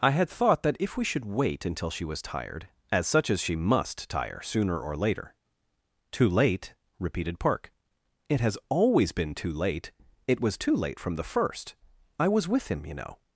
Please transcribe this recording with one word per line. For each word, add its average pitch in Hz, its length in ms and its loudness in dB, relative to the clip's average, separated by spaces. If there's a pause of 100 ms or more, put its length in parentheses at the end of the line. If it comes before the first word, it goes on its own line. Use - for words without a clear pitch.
I 135 80 6
had 165 180 2
thought 220 340 4
that 151 160 2
if - 180 -4
we 247 80 -2
should 131 200 -4
wait 101 380 0
until 82 280 -2
she - 120 -6
was 76 200 -6
tired - 440 -8 (240)
as 90 160 2
such 156 220 2
as 98 100 2
she - 160 -2
must 92 540 0
tire 62 320 -4
sooner 95 380 0
or 76 180 -4
later" 101 380 -2 (760)
"Too 127 160 4
late?" 98 460 2 (240)
repeated 87 420 -4
Park. - 320 0 (560)
"It 139 140 2
has 110 160 2 (100)
always 180 440 4
been 82 240 -2
too - 160 -4
late. 78 400 -4 (360)
It 123 140 2
was 120 160 0
too 302 180 0
late 85 240 -2
from 85 180 -4
the - 120 -6
first. - 460 -4 (440)
I 160 80 2
was 202 200 2
with 247 240 0
him, 76 120 -4
you 151 120 -10
know." - 240 -12 (160)